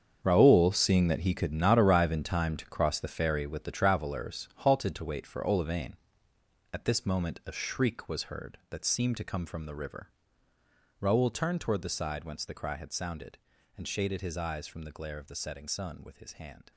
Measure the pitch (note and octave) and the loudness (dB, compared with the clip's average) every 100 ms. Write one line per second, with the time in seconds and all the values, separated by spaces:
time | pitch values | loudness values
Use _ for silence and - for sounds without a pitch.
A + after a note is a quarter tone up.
0 | _ _ F#2+ F2+ C3+ G2+ F2 G2 - F#2 | _ _ 4 8 10 10 8 4 4 4
1 | E2+ D#2 F2+ F2 D#2 D#2 F2+ A#2 G2+ F2 | 4 2 0 0 -2 2 4 6 8 6
2 | E2+ D#2+ D2+ F2 E2 D#2 - - D#2 - | 4 0 -2 -2 0 -4 -8 0 0 0
3 | D#2 - D#2+ D2+ D2 D2+ - - G2 F#2 | -8 -2 0 0 -2 -6 -8 2 2 2
4 | D2 C#2 - - - - C#3 C3+ G2 D#2+ | -2 -6 -8 -12 -16 0 2 2 0 -4
5 | D#2 D2 - - - G2 D#2+ E2+ C#2 - | -6 -6 -6 -6 0 0 0 -4 -6 -12
6 | _ _ _ _ _ _ _ F2 - A#2 | _ _ _ _ _ _ _ -4 -2 -2
7 | G2 F#2 E2+ - - - - - B2+ - | 0 0 0 -4 -10 -10 -8 0 0 0
8 | - D#2 - - - - _ E2 - - | -8 -6 -6 -10 -10 -16 _ -8 -4 -2
9 | B2 A#2 - F#2 E2+ E2 D2+ D2 C#2+ - | -2 -2 -4 -6 -4 -6 -8 -6 -8 -8
10 | - _ _ _ _ _ _ _ _ _ | -16 _ _ _ _ _ _ _ _ _
11 | G2 A#2 B2+ - E3 F3 - G2+ E2 - | 2 4 2 0 -2 -2 0 -2 -2 -4
12 | D#2 D2+ D#2 D2 - E2 D2+ D2+ D2+ - | -4 -4 -8 -10 -10 -6 -6 -6 -8 -8
13 | F2 D#2+ C2 - _ _ _ - F2+ - | -6 -8 -12 -18 _ _ _ -12 -8 -4
14 | G2 F#2+ F#2 E2 E2 D#2 - E2+ D#2 D2+ | -2 -2 -4 -4 -4 -6 -8 -12 -12 -10
15 | D#2 D2+ D2 D2 - C#2+ D2+ - F#2 C#2+ | -8 -8 -10 -10 -8 -10 -8 -8 -8 -10
16 | - - - - D2+ - - | -16 -18 -20 -14 -16 -16 -20